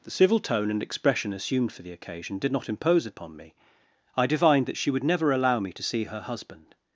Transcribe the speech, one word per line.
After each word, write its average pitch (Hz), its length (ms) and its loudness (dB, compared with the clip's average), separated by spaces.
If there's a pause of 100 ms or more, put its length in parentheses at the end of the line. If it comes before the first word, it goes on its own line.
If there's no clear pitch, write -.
"The - 80 -14
civil 185 280 6
tone 107 320 0
and 107 100 0
expression - 500 0
assumed 113 400 0
for - 120 -16
the 90 80 -12
occasion 87 480 -8
did 135 120 0
not 135 180 -4
impose 156 360 2
upon 80 320 -12
me; 78 160 -18 (640)
I 127 80 4
divined 143 400 6
that - 120 -6
she - 120 0
would 127 140 0
never 160 280 2
allow 127 280 2
me 95 140 -4
to - 100 -12
see 113 220 -2
her 107 160 -10
husband. 98 520 -12 (220)